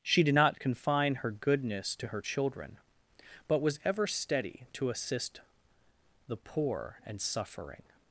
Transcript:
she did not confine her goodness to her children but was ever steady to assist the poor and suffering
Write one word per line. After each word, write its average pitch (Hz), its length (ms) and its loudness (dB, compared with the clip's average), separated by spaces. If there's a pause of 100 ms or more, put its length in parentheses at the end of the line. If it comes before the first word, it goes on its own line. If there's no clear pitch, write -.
she - 200 4
did 143 120 6
not 147 260 6
confine 143 560 2
her 123 160 -4
goodness 110 640 0
to - 120 -8
her 104 140 -6
children 120 600 -4 (680)
but 151 140 4
was 147 240 0
ever 104 220 0
steady 127 680 -4
to 135 160 -2
assist - 520 -4 (880)
the 117 100 -4
poor 117 680 -4
and 104 160 -8
suffering - 640 -6 (280)